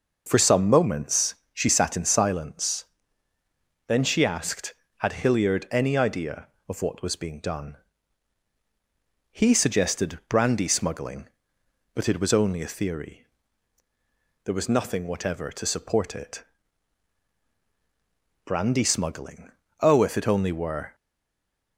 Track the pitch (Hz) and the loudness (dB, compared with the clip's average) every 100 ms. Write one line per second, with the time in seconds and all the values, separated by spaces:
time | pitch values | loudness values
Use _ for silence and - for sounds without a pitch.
0 | _ _ - 123 - 95 98 139 151 76 | _ _ 0 2 6 4 6 4 4 -2
1 | 71 - - - _ - - - 95 92 | -2 -2 -2 -6 _ -4 0 2 2 0
2 | 82 - 101 90 76 - - - - _ | 0 2 2 -2 -6 -6 -6 -6 -10 _
3 | _ _ _ _ _ _ _ _ - 120 | _ _ _ _ _ _ _ _ -2 0
4 | 131 - 127 82 - - - _ _ _ | 2 2 0 0 -6 -8 -12 _ _ _
5 | 104 - 127 120 101 95 - 123 135 139 | -4 0 2 4 4 2 0 0 2 2
6 | 120 92 78 73 - _ - 95 90 - | 0 -2 -6 -8 -16 _ -12 -4 -4 -4
7 | 87 - 85 76 90 78 73 73 _ _ | -8 -6 -8 -6 -6 -6 -10 -16 _ _
8 | _ _ _ _ _ _ _ _ _ _ | _ _ _ _ _ _ _ _ _ _
9 | _ _ _ - 226 226 131 104 90 - | _ _ _ 2 4 4 4 2 0 0
10 | 87 85 _ 110 123 113 87 - 87 80 | -4 -6 _ 2 4 2 0 0 -2 -4
11 | 65 67 73 _ _ _ _ _ _ - | -8 -10 -16 _ _ _ _ _ _ -4
12 | 117 90 95 110 104 87 78 - 98 80 | -2 0 2 2 2 -2 -8 -4 -4 -4
13 | - - _ _ _ _ _ _ _ _ | -10 -16 _ _ _ _ _ _ _ _
14 | _ _ _ _ - 95 92 120 - 95 | _ _ _ _ -6 -4 0 0 0 -6
15 | 87 85 95 82 73 - - 85 - 113 | -6 -6 -4 -6 -8 -6 -6 -6 0 0
16 | 95 69 71 - _ _ _ _ _ _ | 0 -10 -14 -16 _ _ _ _ _ _
17 | _ _ _ _ _ _ _ _ _ _ | _ _ _ _ _ _ _ _ _ _
18 | _ _ _ _ - 87 107 127 110 - | _ _ _ _ -6 -2 0 0 0 0
19 | 82 76 67 - - _ _ _ 156 143 | -2 -6 -14 -16 -20 _ _ _ 6 6
20 | 104 - 113 101 95 82 82 78 - _ | 4 2 0 2 0 -2 -4 -6 -10 _
21 | _ _ _ _ _ _ _ | _ _ _ _ _ _ _